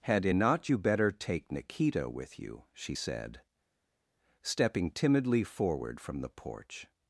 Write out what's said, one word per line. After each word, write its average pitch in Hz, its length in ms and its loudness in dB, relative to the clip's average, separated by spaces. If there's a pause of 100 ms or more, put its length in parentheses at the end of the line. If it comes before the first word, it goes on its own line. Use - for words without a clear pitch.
Had 104 240 2
it 92 100 6
not 113 360 2
you 135 100 4
better 104 340 4
take - 400 -4
Nikita 73 580 -2
with 62 300 -10
you?" 53 340 -12
she - 200 -10
said, 58 500 -8 (1000)
stepping 104 500 0
timidly 127 520 2
forward 67 560 -2
from 69 220 -8
the 64 80 -6
porch. - 580 -14 (220)